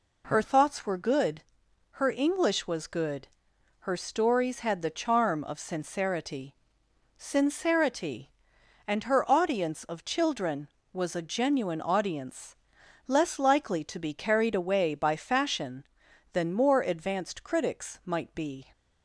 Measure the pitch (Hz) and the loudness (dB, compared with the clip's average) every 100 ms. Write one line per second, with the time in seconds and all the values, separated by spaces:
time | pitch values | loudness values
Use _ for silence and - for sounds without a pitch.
0 | _ _ - 220 214 269 294 - - 185 | _ _ 0 0 4 6 4 2 -4 -2
1 | 214 285 190 156 _ _ _ _ _ - | 0 2 2 -2 _ _ _ _ _ -2
2 | 269 - 294 381 285 196 - 165 - 170 | -2 2 0 2 2 0 -4 -6 -4 -4
3 | 156 139 - _ _ _ _ _ - 180 | -2 -4 -10 _ _ _ _ _ -6 -6
4 | - - 220 247 254 240 233 180 160 - | -4 0 2 4 0 -2 -2 0 -2 -4
5 | - 233 220 156 - 151 - 160 147 - | 0 2 2 0 -4 -8 -6 -8 -6 -2
6 | 190 170 - 143 135 _ _ _ _ _ | -2 -2 -6 -10 -12 _ _ _ _ _
7 | _ _ - 285 285 - 330 330 302 - | _ _ -2 2 2 0 0 2 2 0
8 | 160 120 135 _ _ _ _ _ - 208 | -6 -8 -12 _ _ _ _ _ -4 -4
9 | 220 262 - 285 349 226 165 160 - 165 | 2 2 6 4 4 2 0 -4 -10 -10
10 | - - 330 262 175 143 147 _ _ 185 | -6 0 0 2 -2 -2 -8 _ _ -4
11 | 175 170 165 - 262 277 196 160 - 190 | -4 -4 -6 -2 2 2 0 -2 0 2
12 | 202 151 131 - - _ _ _ - - | 2 -4 -8 -14 -20 _ _ _ -20 -20
13 | - 269 339 - 269 285 - 170 147 180 | 0 2 2 2 4 4 2 -4 -4 -6
14 | 160 147 - 220 226 208 175 196 170 147 | -6 -6 0 2 4 0 0 2 2 2
15 | 156 156 - 254 - - 139 127 - _ | 0 0 0 0 0 -4 -6 -10 -16 _
16 | _ _ _ 185 170 196 277 262 - 165 | _ _ _ -2 -2 2 4 4 2 -2
17 | 190 196 170 - - 330 226 - - - | -4 -4 -6 -14 -4 -2 -2 -4 -12 -14
18 | - 170 - - 151 135 - _ _ _ | -6 -6 -4 -8 -8 -8 -16 _ _ _